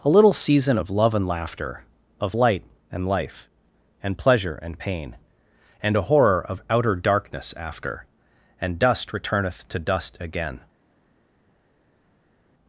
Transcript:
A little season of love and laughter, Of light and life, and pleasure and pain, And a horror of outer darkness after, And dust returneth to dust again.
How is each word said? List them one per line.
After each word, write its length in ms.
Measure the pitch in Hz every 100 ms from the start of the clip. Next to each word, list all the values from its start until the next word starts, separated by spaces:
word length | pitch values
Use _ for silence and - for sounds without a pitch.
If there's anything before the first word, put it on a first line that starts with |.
A 60 | 143
little 240 | 185 214
season 460 | - - 143 131 110
of 140 | 92
love 220 | 101 113
and 140 | 110 92
laughter, 560 | 85 82 - 69 62 - _ _ _
Of 160 | 101
light 300 | 110 120 92 - _ _
and 160 | 92 92
life, 400 | 95 71 - - _ _ _ _ _
and 160 | 101 98
pleasure 380 | 135 123 92 71
and 180 | 85 82
pain, 380 | - 87 69 57 _ _ _ _ _ _
And 140 | 104
a 80 | 107
horror 420 | 90 147 117 90
of 180 | - 95 -
outer 280 | 117 117 92
darkness 580 | 101 101 - 69 - -
after, 500 | 80 - 67 53 - _ _ _ _ _
And 160 | 92 85
dust 360 | 127 113 -
returneth 560 | 101 - 104 95 - -
to 100 | 92
dust 380 | 80 95 - -
again. 440 | 85 85 80 64 _ _ _ _ _ _ _ _ _ _ _ _ _ _ _ _ _ _ _ _